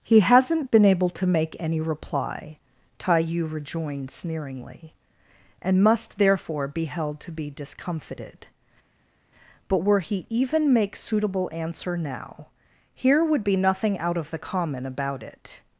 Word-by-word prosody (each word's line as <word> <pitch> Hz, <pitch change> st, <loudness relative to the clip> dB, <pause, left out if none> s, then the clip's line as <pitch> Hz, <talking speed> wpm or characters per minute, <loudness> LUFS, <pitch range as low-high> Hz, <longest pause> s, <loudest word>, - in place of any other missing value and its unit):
"He 220 Hz, -2 st, +7 dB
hasn't 260 Hz, -, +5 dB
been 220 Hz, -2 st, +8 dB
able 185 Hz, -2 st, +4 dB
to 185 Hz, -, -2 dB
make 160 Hz, -3 st, +1 dB
any 160 Hz, -1 st, -2 dB
reply," 155 Hz, -1 st, -5 dB, 0.4 s
Tai 170 Hz, -3 st, +3 dB
yü 165 Hz, 0 st, -3 dB
rejoined 145 Hz, -2 st, -6 dB
sneeringly, 155 Hz, -1 st, -8 dB, 0.7 s
"and 185 Hz, +1 st, +3 dB
must 225 Hz, 0 st, +3 dB
therefore 185 Hz, -8 st, +2 dB
be 165 Hz, +4 st, -4 dB
held 150 Hz, -2 st, -5 dB
to 175 Hz, -, -9 dB
be 155 Hz, -2 st, -7 dB
discomfited; 150 Hz, +3 st, -9 dB, 1.2 s
but 190 Hz, -, +2 dB
were 200 Hz, +3 st, +3 dB
he 185 Hz, +2 st, -5 dB
even 265 Hz, +5 st, +2 dB
make 210 Hz, -4 st, +2 dB
suitable 205 Hz, -4 st, -1 dB
answer 165 Hz, +2 st, -4 dB
now, 145 Hz, -6 st, -8 dB, 0.5 s
here 285 Hz, +5 st, +4 dB
would 305 Hz, -8 st, +1 dB
be 200 Hz, -1 st, +2 dB
nothing 190 Hz, +2 st, +1 dB
out 170 Hz, +1 st, -2 dB
of 160 Hz, -2 st, -4 dB
the 160 Hz, -, -5 dB
common 155 Hz, -7 st, -4 dB
about 135 Hz, -1 st, -5 dB
it! -, -, -14 dB
170 Hz, 145 wpm, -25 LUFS, 155-205 Hz, 1.2 s, been